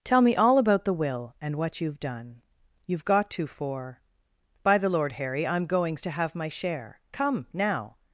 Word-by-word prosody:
Tell 255 0 +6
me 240 -1 +6
all 240 +5 +7
about 210 -7 +4
the 195 - +2
will 130 -8 -4
and 150 0 -4
what 160 +1 -3
you've 155 -3 -4
done. 120 -3 -9 0.4
You've 180 -4 -4
got 205 +1 +4
to 165 -4 -3
for, 130 -3 -8 0.6
by 200 +1 +7
the 195 -1 0
Lord 150 -6 0
Harry! 135 +3 -3
I'm 175 0 0
goings 170 -3 -1
to 180 - -3
have 165 0 -3
my 160 -2 -4
share. 155 - -6
Come, 280 -3 -1
now!" 195 - -1
165 Hz, 190 wpm, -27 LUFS, 140-195 Hz, 0.6 s, all